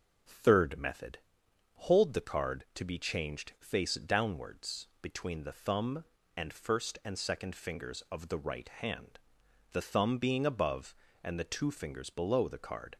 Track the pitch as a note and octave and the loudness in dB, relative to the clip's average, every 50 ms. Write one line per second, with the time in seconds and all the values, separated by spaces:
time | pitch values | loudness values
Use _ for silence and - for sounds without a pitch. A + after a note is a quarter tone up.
0 | _ _ _ _ _ - - - - A#2+ G#2+ F#2+ E2+ C#2 - - C#2 C2+ C2 - | _ _ _ _ _ -20 -20 6 8 10 10 10 8 4 -2 -4 -4 -6 -6 -6
1 | - B1+ - - _ _ _ _ _ _ _ _ _ _ _ - - - F3 G3 | -12 -12 -14 -18 _ _ _ _ _ _ _ _ _ _ _ -14 4 6 8 8
2 | A3 D#3+ G#2 - - - - D2+ C#2 C2 C2+ C2 - _ _ - F#2 F2 F2 E2 | 8 6 2 -4 -2 0 0 0 0 0 -2 -6 -10 _ _ -8 -6 -4 -4 -4
3 | - - - F#2 D#2 D2+ D2 - - - - _ - - - G2+ F2 - - - | -4 -2 -2 -2 -2 -2 -4 -8 -10 -12 -16 _ -8 -2 0 0 0 0 -4 -6
4 | - D#2+ G2+ G#2 A#2 A2 F2+ C#2+ A#1+ G#1 G1+ - - - - - - _ _ _ | 0 2 4 4 4 2 -2 -4 -8 -12 -12 -12 -10 -10 -10 -10 -12 _ _ _
5 | - E2 _ - - F#2 E2+ D#2+ D2 C#2+ - - - - G2 G2+ A2 B2 C3+ D#3+ | -10 -10 _ -4 -4 -4 -4 -4 -6 -8 -10 -4 0 0 2 2 2 -2 -4 -6
6 | E3 _ _ _ _ _ _ E2+ E2 D#2 - - - - A2 A#2 - - - - | -10 _ _ _ _ _ _ -6 -6 -6 -8 -10 -2 0 0 0 0 -6 -10 -8
7 | _ G#2+ F#2+ - - - F2+ - - F#2+ F2 - - F#2+ E2 E2 C#2 A#1+ B1+ - | _ -6 -6 -4 -2 -4 -4 -4 -4 -8 -8 -6 -6 -6 -6 -6 -8 -8 -10 -10
8 | - _ E2+ D#2+ E2 E2 F2+ D#2+ C#2+ D2 B1+ B1 A#1+ - - - - A#2 E2 B1+ | -10 _ -10 -10 -4 -4 -4 -4 -2 -4 -4 -4 -8 -14 -12 -6 -4 -4 -4 -6
9 | - - - - _ _ _ _ _ _ _ - _ _ - F2+ - - - A2 | -10 -18 -20 -20 _ _ _ _ _ _ _ -20 _ _ -4 -4 -4 2 2 4
10 | G2+ A#2 B2+ A#2+ B2 B2+ C3 C3 C#3 D3 C3 G2+ F#2 D2 C2+ C2+ - - - - | 4 4 2 2 2 0 2 2 0 0 2 2 2 2 2 -2 -6 -14 -20 -20
11 | - _ _ _ - F2+ F2 E2+ E2 - - - D3 D3 C#3+ - - D2+ C2+ B1 | -20 _ _ _ -6 -4 -4 -4 -4 -4 -4 -2 -2 -2 -2 -4 -8 -8 -8 -8
12 | C#2+ - _ - F2 F#2+ B2 C3 G#2+ D2+ C2 C2+ - - A#1 A1+ A#1 - - | -10 -8 _ -4 0 2 2 2 2 0 -4 -10 -8 -8 -8 -10 -10 -12 -16